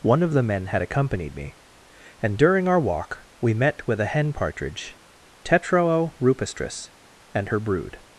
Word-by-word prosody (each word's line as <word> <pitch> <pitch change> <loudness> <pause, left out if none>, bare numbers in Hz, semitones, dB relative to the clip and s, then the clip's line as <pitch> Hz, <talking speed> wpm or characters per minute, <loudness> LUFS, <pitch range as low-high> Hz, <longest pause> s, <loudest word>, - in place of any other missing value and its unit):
One 120 +10 +4
of 170 -3 0
the 135 -3 +4
men 100 -4 -2
had 95 - -1
accompanied 90 - -2
me, 70 0 -12 0.6
and 105 -3 -1
during 185 - +5
our 180 0 +5
walk 155 - -4
we 120 -2 +2
met 130 +7 +1
with 115 -3 -1
a 105 - +1
hen 150 +4 0
partridge - - -6 0.5
(tetrao 165 -2 +3
rupestris) 130 +1 -1 0.5
and 100 0 -2
her 105 -1 0
brood. 100 -5 -5
125 Hz, 160 wpm, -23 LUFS, 105-160 Hz, 0.6 s, during